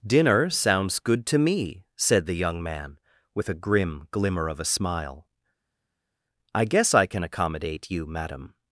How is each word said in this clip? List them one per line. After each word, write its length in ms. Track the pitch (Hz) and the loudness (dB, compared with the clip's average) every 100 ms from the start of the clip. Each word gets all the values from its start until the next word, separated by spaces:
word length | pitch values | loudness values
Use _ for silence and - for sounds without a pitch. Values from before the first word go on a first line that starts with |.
"Dinner 440 | 104 135 160 107 170 | 4 4 6 4 2
sounds 480 | - 107 95 95 - | 0 2 2 2 -2
good 300 | - 120 117 | 0 0 2
to 100 | 151 | 2
me," 480 | 156 196 92 95 _ | 2 0 -4 -8 _
said 300 | - - 110 | -4 2 2
the 80 | 82 | 2
young 300 | 87 87 85 | -2 -2 -2
man 360 | 82 78 71 71 _ _ _ | -6 -8 -10 -16 _ _ _
with 160 | 101 107 | -6 -4
a 100 | 85 | -4
grim 480 | 101 104 90 73 76 | 2 2 2 -4 -6
glimmer 360 | 107 98 90 80 | -2 0 0 -2
of 100 | 76 | -4
a 60 | |
smile. 640 | 82 - 92 85 73 67 _ _ _ _ _ _ _ _ _ _ _ _ _ | -4 -2 -2 -4 -6 -12 _ _ _ _ _ _ _ _ _ _ _ _ _
"I 100 | 107 | -2
guess 300 | 110 185 233 | 0 2 4
I 100 | 120 | 4
can 180 | 95 104 | 2 -2
accommodate 680 | 85 - 85 78 82 78 - | -6 -4 -4 -2 -6 -8 -6
you, 160 | 87 78 | -6 -6
madam. 480 | 80 80 71 69 _ _ | -8 -8 -10 -14 _ _